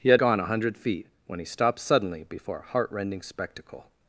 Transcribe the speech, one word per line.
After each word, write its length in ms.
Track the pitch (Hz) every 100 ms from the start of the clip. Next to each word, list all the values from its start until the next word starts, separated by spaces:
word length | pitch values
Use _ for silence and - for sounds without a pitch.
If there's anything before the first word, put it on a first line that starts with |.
He 80 | 127
had 100 | 123
gone 240 | 120 107
a 60 | 90
hundred 300 | 110 113 107
feet 300 | 123 87 - _ -
when 100 | 87
he 80 | 82
stopped 320 | - 117 -
suddenly 460 | - 135 95 82 80
before 300 | - - 85
a 140 | -
heart 180 | 123 113
rending 320 | 104 98 95
spectacle. 720 | - - 92 - - 69 - _